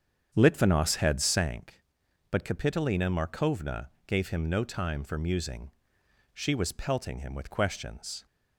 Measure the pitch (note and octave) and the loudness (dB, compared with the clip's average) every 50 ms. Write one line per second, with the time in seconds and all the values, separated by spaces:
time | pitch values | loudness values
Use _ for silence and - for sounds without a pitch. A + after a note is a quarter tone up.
0 | _ _ _ _ _ _ _ G#2+ A#2 E3 E3 - B2+ G2 F2 D2+ D#2 - - - | _ _ _ _ _ _ _ 8 8 8 8 8 4 6 6 6 4 2 0 2
1 | - D#2 C#2+ C2+ - - - G2+ E2+ C#2+ A#1 A1+ - - - _ _ _ _ _ | 2 2 2 2 0 0 2 2 0 0 -4 -8 -12 -18 -20 _ _ _ _ _
2 | _ _ _ _ _ _ - - - - F#3 - - D3 - E3+ D#3 C#3 G2+ F2+ | _ _ _ _ _ _ -4 -4 -2 -2 -6 -2 -2 -2 -2 0 0 0 0 2
3 | F#2 F#2 F#2 E2 D#2+ E2 - - D3+ D#3 D3+ G2 D#2 C#2 B1 A1+ - - _ _ | 2 2 2 0 -2 -4 -2 -2 -2 -2 -2 -2 -6 -6 -6 -6 -10 -12 _ _
4 | _ - G2+ F#2+ F#2 - F#2 E2+ D#2+ D#2+ F2 G#2 A#2+ - - - F2+ E2 D#2 C#2+ | _ -2 -2 -2 0 0 -2 -2 0 0 0 -2 -2 -4 -6 -6 -4 -4 -4 -4
5 | C#2+ - E2 D2+ D#2+ E2+ F2+ F2+ - - B1+ A#1+ B1+ C2+ _ _ _ _ _ _ | -6 -6 -6 -4 -2 0 0 -2 -2 -6 -10 -12 -14 -16 _ _ _ _ _ _
6 | _ _ _ _ _ _ _ - - - D3 A#2+ F2+ - - - - - C3+ B2 | _ _ _ _ _ _ _ -6 -4 -2 -2 0 -2 -4 -4 -8 -4 -2 -2 -2
7 | - - C2 C2+ C#2 C2 C2+ C#2 C2 - - - G#2 F#2 - - - A#1 A1 A#1 | -2 -6 -8 -8 -8 -8 -8 -10 -10 -8 -2 -2 -2 -2 -2 -8 -12 -12 -14 -12
8 | - - - - - _ _ _ _ _ _ | -14 -12 -14 -14 -16 _ _ _ _ _ _